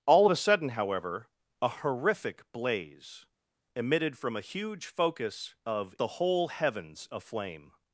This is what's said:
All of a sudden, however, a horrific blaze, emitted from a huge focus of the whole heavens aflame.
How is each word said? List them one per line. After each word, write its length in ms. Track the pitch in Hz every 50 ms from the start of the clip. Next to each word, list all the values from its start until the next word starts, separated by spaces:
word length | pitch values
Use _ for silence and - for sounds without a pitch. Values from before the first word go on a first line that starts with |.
| _
All 180 | - 151 185
of 80 | 208 202
a 60 | 175
sudden, 340 | - - 208 208 185 156 131
however, 580 | 117 113 104 98 98 92 87 90 85 104 117 _ _ _ _ _ _ _
a 80 | 123 120
horrific 720 | - - - 143 131 120 143 202 208 - - 113 90 - - _
blaze, 720 | - 117 120 127 117 98 82 73 73 69 - - - - - _ _ _ _ _ _ _ _ _ _
emitted 400 | 123 117 127 151 165 160 156 131
from 180 | - - 123 113
a 60 | 104
huge 460 | 101 - - 185 208 220 214 175 -
focus 680 | - - - 170 170 165 - 120 104 - - - - _ _ _
of 280 | 117 110 104 101 95 - -
the 200 | 127 110 - -
whole 300 | 175 180 185 175 175 165
heavens 580 | - - 160 143 107 107 85 78 78 - - -
aflame. 600 | - 101 - - - 110 101 95 82 76 73 73 _ _ _ _